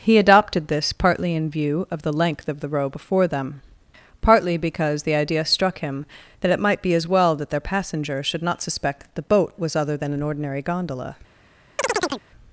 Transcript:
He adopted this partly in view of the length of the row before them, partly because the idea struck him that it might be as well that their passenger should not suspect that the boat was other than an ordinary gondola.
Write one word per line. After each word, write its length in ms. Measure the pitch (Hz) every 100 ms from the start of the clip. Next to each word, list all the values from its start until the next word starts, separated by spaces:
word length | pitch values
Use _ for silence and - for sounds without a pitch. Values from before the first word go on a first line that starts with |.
He 140 | 214 220
adopted 500 | 196 196 214 180 151
this 260 | 151 -
partly 420 | - 185 - 175
in 160 | 160 156
view 360 | 156 147 151 190
of 100 | 156
the 100 | 156
length 380 | 151 170 151 -
of 100 | 143
the 100 | 143
row 200 | 147 139
before 380 | - - 190 175
them, 340 | 143 135 143 - - _ - - _
partly 340 | - 220 180 170
because 460 | 165 - 156 147
the 100 | -
idea 320 | 151 151 160
struck 340 | 156 - 190 -
him 280 | 147 139 147 - - -
that 120 | 185
it 80 | 170
might 220 | 208 190
be 140 | 185
as 120 | 170 165
well 280 | 190 175
that 160 | 151 147
their 100 | 147
passenger 640 | - 196 - 156 147 139
should 180 | 143 165
not 220 | 170 -
suspect 380 | - - 147 -
that 140 | -
the 120 | - -
boat 260 | 208 165 -
was 160 | 165
other 200 | 160 151
than 160 | 147 143
an 120 | 143
ordinary 400 | 147 147 147 139
gondola. 540 | 139 180 175 127 - - - _ _ _ _ - - 427 - - _ - -